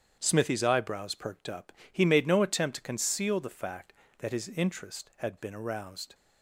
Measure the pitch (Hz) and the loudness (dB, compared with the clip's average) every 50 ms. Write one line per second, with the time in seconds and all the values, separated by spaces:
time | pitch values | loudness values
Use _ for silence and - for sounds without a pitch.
0 | _ _ _ _ - - - 151 135 - 131 104 117 120 127 127 113 - 107 101 | _ _ _ _ 0 4 4 4 4 4 0 2 4 4 4 4 2 -2 -8 -8
1 | 101 101 - _ - 110 98 _ _ - 101 90 - - _ - - - _ - | -8 -10 -10 _ -8 -10 -10 _ _ -10 -10 -10 -12 -18 _ -20 -20 -10 _ 2
2 | 185 170 156 151 127 151 180 202 202 190 - - 165 143 123 - _ - 123 113 | 6 8 8 6 6 6 4 4 4 2 2 0 0 -2 -2 -8 _ -8 -4 -2
3 | - - - - 202 208 208 185 143 113 - - - 92 90 90 - - _ _ | -2 -2 -2 -2 -2 0 -2 -2 -4 -6 -10 -8 -8 -8 -8 -10 -14 -18 _ _
4 | _ _ _ - - 110 123 117 110 - 220 160 175 185 - - - 98 - - | _ _ _ -8 -6 -4 -4 -4 -6 -6 -2 0 0 0 0 -4 -14 -12 -14 -14
5 | - _ _ _ - 113 95 _ - 101 101 104 113 117 110 107 101 92 95 95 | -14 _ _ _ -6 -6 -6 _ -10 -10 -8 -8 -6 -6 -6 -6 -8 -12 -12 -14
6 | - _ - _ _ _ _ _ | -14 _ -16 _ _ _ _ _